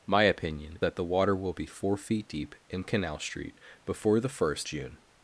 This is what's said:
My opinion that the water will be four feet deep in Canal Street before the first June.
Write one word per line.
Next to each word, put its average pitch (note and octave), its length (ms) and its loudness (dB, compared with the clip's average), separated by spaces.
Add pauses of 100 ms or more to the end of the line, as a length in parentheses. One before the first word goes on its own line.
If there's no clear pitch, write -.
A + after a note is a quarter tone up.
My G2 180 6
opinion D#2+ 560 2
that - 180 0
the F#2 80 0
water F#2+ 300 4
will F#2+ 180 -2
be F#2 140 -6
four G2 300 -2
feet G#2+ 320 -4
deep D2+ 260 -8 (140)
in F#2+ 140 -6
Canal F2 360 -2
Street - 400 -8 (260)
before A2 360 2
the B2+ 80 -2
first - 400 -2
June. C#2 340 -8 (240)